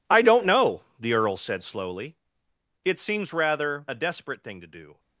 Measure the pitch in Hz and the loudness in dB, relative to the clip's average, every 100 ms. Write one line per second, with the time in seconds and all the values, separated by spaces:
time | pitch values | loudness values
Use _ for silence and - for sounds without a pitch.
0 | _ 220 233 240 196 226 180 87 _ _ | _ 6 8 6 4 4 2 0 _ _
1 | 117 113 107 95 - 95 - 107 92 90 | 0 2 2 -2 -6 -8 -6 -8 -8 -8
2 | 135 _ _ _ _ _ _ _ 185 180 | -12 _ _ _ _ _ _ _ -4 -4
3 | - 208 196 165 156 151 147 143 147 120 | -4 -4 -4 -2 -2 0 -4 -6 -10 -6
4 | 165 160 - 123 117 95 85 85 76 73 | -6 -6 -12 -12 -12 -16 -18 -20 -20 -20
5 | _ _ | _ _